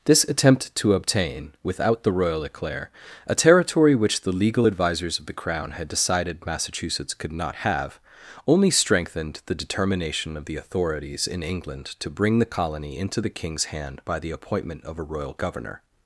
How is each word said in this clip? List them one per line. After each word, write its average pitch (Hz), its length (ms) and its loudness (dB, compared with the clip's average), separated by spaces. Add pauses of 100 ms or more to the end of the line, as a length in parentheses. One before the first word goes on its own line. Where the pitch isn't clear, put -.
This 151 180 6
attempt 135 540 4
to 101 180 4
obtain, 76 560 -2 (100)
without 98 400 0
the 107 100 2
royal 85 320 0
eclair, 73 460 -8 (380)
a - 80 0
territory 165 580 6
which 107 280 2
the 95 100 -2
legal 110 360 2
advisers 87 540 0
of 78 60 -10
the - 80 -12
Crown 76 380 -6
had 76 180 -10
decided 87 580 -2
Massachusetts - 680 -6
could - 200 -8
not 82 240 -6
have, 71 420 -2 (480)
only 180 240 6
strengthened 82 760 0
the 92 80 -2
determination 82 840 -4
of 73 80 -10
the 80 100 -8
authorities 73 720 -4
in 87 160 -6
England 78 440 -6 (120)
to - 100 -8
bring 104 300 2
the 117 60 4
colony 78 520 -4
into 98 240 -4
the 104 120 -4
King's 80 340 -6
hand 73 400 -8
by 82 140 -4
the 76 100 -6
appointment 80 560 -6
of 80 140 -10
a 82 40 -6
royal 73 300 -6
governor. 65 480 -8 (260)